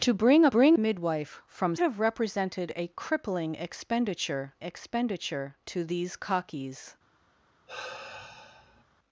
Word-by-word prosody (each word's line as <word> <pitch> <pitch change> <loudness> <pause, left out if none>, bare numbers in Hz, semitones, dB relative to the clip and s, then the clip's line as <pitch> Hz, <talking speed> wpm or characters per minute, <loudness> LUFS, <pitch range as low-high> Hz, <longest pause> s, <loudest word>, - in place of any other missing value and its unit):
To 245 -2 +4
bring 260 +11 +7
a 295 - +9
bring 275 +6 +8
midwife 170 -9 -2
from 175 -3 -2
have 290 -12 +1
represented 200 -6 -1
a 175 0 -3
crippling 175 - -4
expenditure 175 - -3
expenditure 175 - -5
to 175 -2 -4
these 175 +2 -4
cockies. 155 -9 -5
180 Hz, 100 wpm, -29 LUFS, 165-225 Hz, -, a